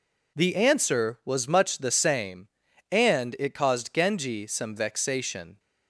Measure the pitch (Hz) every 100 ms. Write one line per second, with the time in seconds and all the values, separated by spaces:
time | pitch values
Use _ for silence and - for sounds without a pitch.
0 | _ _ _ 143 180 165 247 294 - 131
1 | 113 120 - 131 123 175 190 - 131 -
2 | 165 135 98 92 98 _ _ _ _ 196
3 | 240 151 123 117 139 - 139 123 113 156
4 | 185 214 135 110 107 - 113 107 107 -
5 | - 131 127 95 85 95 _ _